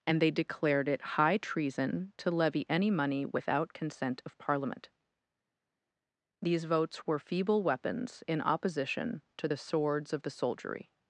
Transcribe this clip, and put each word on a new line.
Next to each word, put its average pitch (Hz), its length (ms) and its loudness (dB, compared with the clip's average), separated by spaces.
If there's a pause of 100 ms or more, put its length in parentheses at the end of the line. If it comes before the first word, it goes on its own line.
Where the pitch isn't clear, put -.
And 160 140 4
they 160 100 6
declared 147 560 0
it - 260 -4
high 156 240 4
treason 160 800 -2
to - 140 0
levy 160 380 2
any 190 200 2
money 139 360 0
without 143 480 -2
consent 135 520 -4
of - 120 -14
parliament. 139 520 -2 (1500)
these 170 240 2
votes 160 420 0
were 151 120 2
feeble 190 460 0
weapons - 640 -2
in 160 140 0
opposition 151 840 -2 (140)
to 156 120 -4
the 147 100 0
swords 147 560 0
of 143 120 -4
the 143 80 -4
soldiery. - 600 -4 (180)